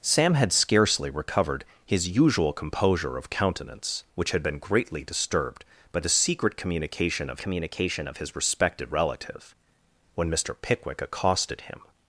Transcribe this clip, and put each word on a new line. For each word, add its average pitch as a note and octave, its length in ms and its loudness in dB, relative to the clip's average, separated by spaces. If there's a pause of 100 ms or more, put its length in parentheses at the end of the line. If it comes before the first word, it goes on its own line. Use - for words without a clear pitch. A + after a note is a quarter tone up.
Sam E3+ 300 4
had C3 180 4
scarcely G2+ 600 4
recovered D2 520 -2 (220)
his F2+ 240 0
usual G2 440 4
composure D#2 640 0
of - 120 -10
countenance, - 760 -4 (120)
which - 160 -2
had F2 100 0
been D2+ 160 -2
greatly F2+ 460 -2
disturbed - 600 -2 (280)
by F2 80 -2
the F2 100 -2
secret - 480 2
communication E2 720 -2
of - 120 -10
communication F2 680 -4
of C2+ 120 -10
his - 180 -8
respected C#2 580 -2
relative, - 640 -2 (600)
when E2+ 140 0
Mister - 240 -2
Pickwick - 480 -4
accosted - 600 -2
him. - 200 -16 (280)